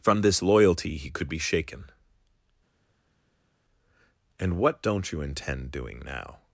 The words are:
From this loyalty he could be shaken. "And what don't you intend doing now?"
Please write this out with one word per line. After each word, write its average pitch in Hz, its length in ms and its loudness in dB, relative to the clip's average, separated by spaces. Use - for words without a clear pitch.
From 104 200 4
this 101 200 4
loyalty 90 560 4
he 73 140 -12
could - 180 -6
be 80 80 -6
shaken. 78 540 -4
"And 90 180 0
what 147 260 0
don't 101 300 0
you 80 80 -4
intend 67 500 -6
doing 62 340 -10
now?" - 360 -12